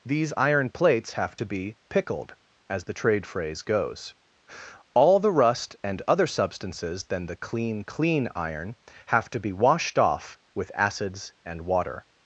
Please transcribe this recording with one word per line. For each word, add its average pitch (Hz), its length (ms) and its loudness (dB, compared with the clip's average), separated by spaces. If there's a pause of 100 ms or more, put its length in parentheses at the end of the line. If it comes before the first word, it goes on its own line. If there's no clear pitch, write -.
These 147 320 -2
iron 139 360 2
plates 143 420 2
have - 240 -4
to 110 100 -6
be 98 300 -6 (140)
"pickled," 107 480 -2 (320)
as 98 160 -4
the 107 80 -8
trade 107 340 2
phrase 78 340 -6
goes. 90 540 -2 (800)
All 165 260 8
the 202 140 2
rust 120 500 4
and 98 240 -4
other 170 180 4
substances 92 840 -4
than 90 180 -4
the 82 100 -8
clean 113 480 -4
clean 151 500 0
iron 82 440 -6 (300)
have 117 240 2
to 123 80 -4
be 101 140 -4
washed 127 440 2
off 92 400 0 (160)
with 95 220 -6
acids 98 580 -2 (100)
and 82 200 -10
water. 87 420 -2 (220)